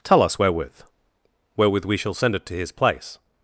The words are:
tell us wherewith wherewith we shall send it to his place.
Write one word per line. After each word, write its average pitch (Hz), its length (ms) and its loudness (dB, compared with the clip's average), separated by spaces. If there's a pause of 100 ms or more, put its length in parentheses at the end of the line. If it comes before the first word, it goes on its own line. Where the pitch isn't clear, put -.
tell 165 200 6
us - 160 -2
wherewith 85 460 -2 (720)
wherewith 101 260 2
we 98 140 -2
shall 98 160 -6
send 120 200 -2
it 95 120 -8
to - 80 -12
his 87 180 -6
place. - 480 -4 (240)